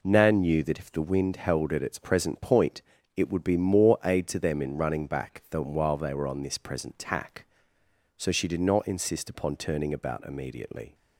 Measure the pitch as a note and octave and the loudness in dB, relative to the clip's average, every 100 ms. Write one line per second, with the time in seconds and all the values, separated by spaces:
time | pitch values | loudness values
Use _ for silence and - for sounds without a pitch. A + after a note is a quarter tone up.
0 | F#2 G#2+ G#2+ G#2 F2 D#2+ D2 - - D#2+ | 6 6 8 6 4 2 0 -4 -4 -6
1 | D#2 F#2+ F#2+ F#2+ - D#2+ D#2 D2+ C2 - | 0 0 0 -2 0 0 0 -2 -4 -8
2 | - F#2 E2+ - - A#2+ E2 - _ _ | 0 0 0 -6 2 4 4 -2 _ _
3 | _ - F#2 F#2+ F#2 F2 F#2 G2+ A2 - | _ -4 -2 0 0 0 4 6 6 6
4 | F#2 F#2 F2 F#2+ E2+ D2 C2+ C#2+ D#2 D#2 | 2 0 0 -2 -2 -2 -4 -2 -2 -2
5 | D2 C#2+ - - _ D#2+ C#2 D2+ D#2 D2 | -2 -4 -6 -14 _ -6 -4 -2 0 0
6 | D2+ C#2 C#2 C#2 C#2 - - C2+ C2+ - | -4 -4 -4 -6 -6 -8 -8 -10 -10 -14
7 | - D2+ - - _ _ _ _ _ _ | -6 -4 -6 -18 _ _ _ _ _ _
8 | _ _ - F2 F2 E2+ F#2 G2+ - F#2 | _ _ -2 -2 -2 0 2 2 0 -6
9 | - E2 - - D2 D2 - D2+ D2 D2 | -6 -6 -8 -6 -4 -4 -4 -2 -2 -4
10 | C2+ A#1 - C#2 C2 A#1 - - - _ | -6 -8 -10 -10 -10 -10 -12 -12 -14 _
11 | _ | _